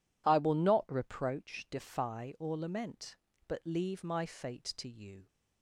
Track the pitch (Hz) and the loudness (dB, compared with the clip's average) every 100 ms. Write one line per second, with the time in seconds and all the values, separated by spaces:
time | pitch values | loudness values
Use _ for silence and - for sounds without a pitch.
0 | _ _ 156 156 151 156 180 220 - 131 | _ _ 6 6 6 6 6 6 4 -4
1 | - - 131 131 - - - 135 - - | -4 -2 -2 -2 -8 -14 -8 -10 -6 -2
2 | 120 113 123 - 160 156 165 196 214 - | -2 -4 -10 -6 -4 -2 -2 -4 -6 -10
3 | - - _ _ - 165 165 165 185 190 | -16 -16 _ _ -6 -6 0 0 0 -2
4 | 170 170 165 - 131 123 - - 131 117 | -2 -2 -2 -6 -8 -6 -8 -8 -10 -10
5 | 101 95 95 _ _ _ | -14 -14 -20 _ _ _